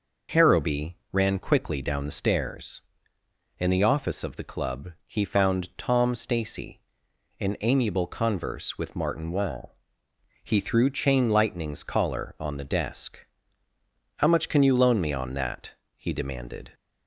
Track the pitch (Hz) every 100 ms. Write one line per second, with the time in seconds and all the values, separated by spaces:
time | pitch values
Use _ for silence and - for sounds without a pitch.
0 | _ _ - 160 160 90 76 71 78 -
1 | _ 95 98 95 - 139 - 71 67 71
2 | 71 - 117 87 62 - - - _ _
3 | _ _ _ _ _ _ 90 92 104 143
4 | - - 73 - - - 67 65 85 -
5 | _ - 101 101 98 92 87 - - 123
6 | 123 120 - 117 110 - 55 - _ _
7 | _ _ _ _ 98 104 110 135 113 90
8 | 90 - 113 98 65 57 - - 82 85
9 | 78 60 82 90 95 62 - _ _ _
10 | _ _ _ _ - 107 - 113 131 135
11 | 143 135 120 107 107 87 78 73 - 110
12 | 85 62 55 - 76 71 69 90 67 -
13 | - - - _ _ _ _ _ _ _
14 | _ - 151 170 - 143 139 127 127 113
15 | 80 69 64 67 64 50 - _ _ _
16 | - 76 67 64 60 52 50 _ _ _